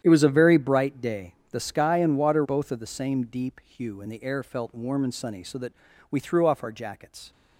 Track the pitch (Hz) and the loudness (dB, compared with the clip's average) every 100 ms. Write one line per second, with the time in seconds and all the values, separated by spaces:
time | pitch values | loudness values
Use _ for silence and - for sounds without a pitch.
0 | 185 160 147 135 165 165 131 135 139 139 | 6 6 6 6 6 6 4 0 0 -4
1 | 120 104 92 _ _ 120 - - 151 175 | -6 -6 -10 _ _ -8 -6 -2 2 2
2 | 165 139 147 151 143 139 139 120 113 - | 2 2 2 2 0 -2 -4 -8 -10 -8
3 | 135 135 117 127 127 - _ - 120 98 | -4 -4 -4 -6 -8 -10 _ -10 -10 -10
4 | 101 113 131 135 123 131 117 120 120 139 | -12 -10 -8 -8 -8 -10 -10 -10 -6 -4
5 | 131 - 123 98 90 135 123 _ _ _ | -4 -4 -10 -10 -12 -12 -12 _ _ _
6 | _ 143 - 170 165 143 117 110 110 101 | _ -8 -2 2 2 0 -6 -12 -14 -14
7 | - - - _ _ | -20 -20 -20 _ _